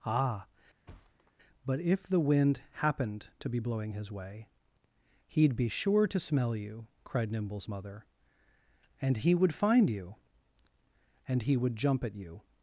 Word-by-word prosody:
"Ah! 115 -3 -1 1.2
But 135 +2 -1
if 185 +2 +1
the 185 -2 +3
wind 145 -1 +4
happened 130 -9 -2
to - - -6
be 120 - -2
blowing 110 -2 -4
his 105 0 -8
way 100 +2 -11 0.8
he'd 150 -6 +3
be 120 -2 +1
sure 210 - +3
to 190 -3 -2
smell 130 -8 0
you," 110 +2 -10 0.2
cried 115 -4 -2
Nimble's 105 -2 -6
mother. 100 0 -10 0.9
"And 135 -3 +1
he 170 +10 +4
would 175 -2 +3
find 215 +2 +5
you. 100 -1 -7 1.1
And 130 -2 0
he 135 +3 +2
would 125 -1 -1
jump 135 +3 +1
at 110 -4 -5
you." 85 -5 -13
120 Hz, 145 wpm, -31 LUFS, 105-145 Hz, 1.2 s, find